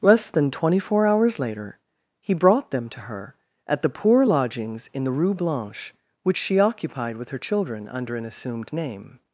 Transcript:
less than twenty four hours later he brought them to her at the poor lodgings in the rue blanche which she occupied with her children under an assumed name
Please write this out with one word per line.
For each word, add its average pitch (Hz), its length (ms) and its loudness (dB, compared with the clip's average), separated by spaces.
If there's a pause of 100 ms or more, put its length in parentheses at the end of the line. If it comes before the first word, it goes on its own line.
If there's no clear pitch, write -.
less 220 280 6
than 147 220 2
twenty 170 280 2
four 214 260 2
hours 214 320 2
later 107 420 -6 (400)
he - 140 -2
brought 185 380 4
them 117 180 -2
to - 120 -14
her 104 340 -12 (320)
at 143 140 0
the 151 80 2
poor 233 360 4
lodgings 120 720 -2
in 135 100 -4
the 131 80 0
rue 170 220 0
blanche 147 600 -6 (280)
which 180 160 0
she 190 220 0
occupied 135 560 -2
with 120 140 -10
her 139 80 -8
children 131 500 -4
under 123 280 -6
an 113 100 -6
assumed 113 460 -8
name 110 480 -8 (140)